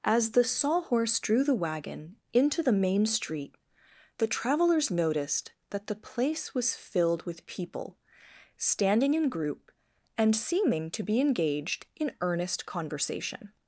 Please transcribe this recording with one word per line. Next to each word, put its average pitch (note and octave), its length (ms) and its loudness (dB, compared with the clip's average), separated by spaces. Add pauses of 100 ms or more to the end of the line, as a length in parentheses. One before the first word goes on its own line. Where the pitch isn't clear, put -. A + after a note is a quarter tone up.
As A3 280 2
the B3 120 6
Sawhorse B3+ 760 0
drew A#3 240 2
the C#4 120 2
wagon D#3 600 -6 (180)
into C#4+ 300 4
the B3+ 80 4
main G3 340 4
street D#3+ 500 -4 (640)
the A3+ 80 2
travelers D#4 640 0
noticed D#3 640 0 (180)
that G3+ 160 -6
the G#3 80 -4
place - 580 -4
was - 220 -2
filled E3+ 480 0
with - 240 -10
people, - 500 -8 (600)
standing A3+ 580 2
in D#4+ 140 2
group D#3+ 420 -4 (460)
and A3 180 4
seeming G#3+ 560 0
to - 120 -6
be G#3+ 180 2
engaged D#3+ 760 0
in - 260 -4
earnest F3 440 -2
conversation. - 880 -6 (160)